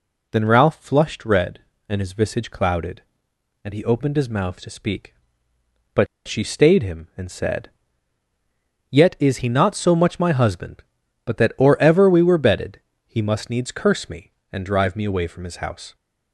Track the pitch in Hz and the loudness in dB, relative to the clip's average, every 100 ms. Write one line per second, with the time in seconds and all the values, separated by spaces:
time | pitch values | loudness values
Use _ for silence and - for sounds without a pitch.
0 | _ _ _ 110 110 117 151 - - 139 | _ _ _ -2 4 4 4 0 -2 0
1 | 156 - 113 98 92 - _ _ - 101 | 0 -4 0 0 0 -8 _ _ -6 -6
2 | 95 98 110 120 113 - 92 87 80 - | -4 -2 -2 -2 -8 -4 -2 -2 -6 -12
3 | _ _ _ _ _ _ 104 104 117 120 | _ _ _ _ _ _ -12 -8 -2 -2
4 | 147 147 123 107 92 - - - 110 92 | -2 -4 -4 -4 -6 -8 -18 -10 -8 -8
5 | - _ _ _ _ _ _ _ _ - | -10 _ _ _ _ _ _ _ _ -2
6 | 101 _ - - 107 - 147 190 98 82 | -2 _ -10 -8 -8 2 4 4 0 -10
7 | 78 - 92 - 90 82 - _ _ _ | -14 -12 -12 -6 -6 -6 -10 _ _ _
8 | _ _ _ _ _ _ _ _ _ 135 | _ _ _ _ _ _ _ _ _ 4
9 | 175 - 139 127 123 123 202 - 180 170 | 4 4 -2 0 -2 0 0 0 0 2
10 | 175 - 175 127 117 87 85 76 _ _ | 0 0 -2 2 0 -2 -12 -16 _ _
11 | _ _ - 113 113 - 135 139 147 170 | _ _ -10 0 0 4 2 4 4 6
12 | 196 170 175 175 127 90 90 - _ _ | 4 4 4 2 2 0 -4 -14 _ _
13 | _ 117 104 110 - 120 123 - 208 196 | _ -4 -2 -4 -4 -6 -6 -2 -2 -2
14 | - 82 _ _ _ 101 95 98 98 107 | -6 -16 _ _ _ -10 -2 0 0 -2
15 | 104 95 85 - 90 - 82 80 - _ | -4 -4 -4 -8 -14 -10 -12 -12 -20 _
16 | _ _ _ | _ _ _